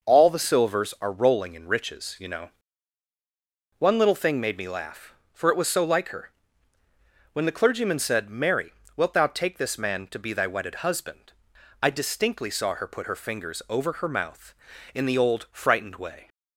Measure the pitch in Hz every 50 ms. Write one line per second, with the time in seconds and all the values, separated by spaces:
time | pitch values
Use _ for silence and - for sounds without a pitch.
0 | _ - 120 143 156 175 165 165 - - 151 127 120 107 101 104 104 - - _
1 | 101 101 95 92 123 131 127 104 95 90 85 80 82 85 101 117 - - 73 -
2 | - - - - 95 92 87 82 85 - _ _ _ _ _ _ _ _ _ _
3 | _ _ _ _ _ _ _ _ _ _ _ _ _ _ _ _ 156 185 220 226
4 | 220 208 185 - - 160 151 131 110 110 101 92 92 92 90 90 82 78 - -
5 | - - _ _ _ _ _ - - 165 - 175 165 - - 185 170 160 165 175
6 | - - - 95 - - _ _ _ _ _ _ _ _ _ _ _ _ _ _
7 | _ _ _ _ _ _ _ 151 156 160 156 - 226 240 247 226 240 202 170 139
8 | - - 123 110 104 104 104 117 143 175 185 117 85 - _ _ _ - _ -
9 | 165 170 - 180 156 147 - - 175 185 - - 135 120 - - 107 101 98 95
10 | 95 - - - 98 110 107 98 95 95 92 98 90 90 - - - 175 175 -
11 | - 80 78 _ _ - _ _ _ _ _ - - - _ _ - 143 139 143
12 | 135 - - - 214 233 233 - 127 104 - - 113 98 90 - 98 - - -
13 | 95 - 95 - - 113 110 107 87 85 80 - - - 110 127 139 165 156 -
14 | - 165 139 101 87 78 - - - - _ _ _ - - - - - _ 131
15 | 135 131 127 127 123 123 117 110 - _ _ - - 139 117 110 110 101 - -
16 | 90 85 - - - _ _ _ _ _ _